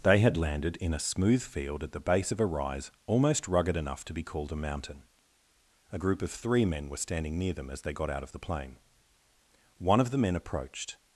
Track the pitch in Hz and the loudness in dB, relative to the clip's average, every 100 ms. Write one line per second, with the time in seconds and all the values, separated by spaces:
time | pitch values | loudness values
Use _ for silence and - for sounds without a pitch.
0 | 98 101 117 82 80 73 80 - 85 78 | 8 8 8 4 0 0 -2 -2 -2 -2
1 | - - 98 127 - - 69 73 76 - | -2 2 4 4 0 -6 -6 -6 -6 -6
2 | 85 92 92 104 107 76 69 69 - _ | 2 2 2 0 0 0 -2 -6 -10 _
3 | - 117 143 151 - 90 87 85 73 69 | 0 2 4 2 2 2 2 -2 -4 -8
4 | - 82 82 78 73 78 76 71 - 71 | -8 -8 -6 -6 -4 -4 -4 -6 -8 -16
5 | _ _ _ _ _ _ _ _ _ 95 | _ _ _ _ _ _ _ _ _ -2
6 | 95 95 87 - 117 120 101 76 71 69 | 0 0 -2 -6 2 4 4 0 -6 -8
7 | - 82 78 82 92 80 67 67 78 73 | -4 -4 -2 -2 -2 -4 -8 -8 -8 -4
8 | 76 69 67 - - 80 67 64 _ _ | -4 -4 -8 -12 -6 -6 -6 -14 _ _
9 | _ _ _ _ _ _ _ _ 90 107 | _ _ _ _ _ _ _ _ 4 4
10 | 120 139 104 87 - 78 64 - - - | 4 2 2 0 -2 -6 -6 -10 -12 -14
11 | _ | _